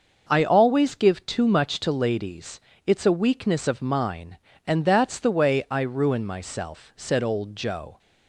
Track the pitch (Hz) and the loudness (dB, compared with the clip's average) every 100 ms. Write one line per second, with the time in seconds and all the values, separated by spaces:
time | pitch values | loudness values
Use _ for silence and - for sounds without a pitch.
0 | _ _ _ 151 156 190 240 277 285 - | _ _ _ 0 4 4 6 4 0 4
1 | 202 175 - - 240 180 143 - 170 139 | 2 2 -4 0 2 2 0 -4 -4 0
2 | 120 117 98 85 - - _ _ - 196 | 0 0 -4 -12 -18 -20 _ _ -2 2
3 | 208 170 226 262 214 160 - 123 127 139 | 2 2 0 0 -2 0 -2 -4 -2 -2
4 | 113 85 85 90 _ _ - 160 160 202 | -2 -6 -14 -20 _ _ -2 0 4 2
5 | 254 - 247 170 147 135 - 135 131 127 | 2 -2 -2 2 2 2 -2 -4 -4 0
6 | 143 123 104 92 87 - 82 78 - _ | 0 0 -4 -8 -10 -10 -10 -12 -20 _
7 | - 131 117 107 104 104 117 87 76 - | -4 -2 0 -4 -6 -8 -8 -8 -12 -20
8 | _ _ | _ _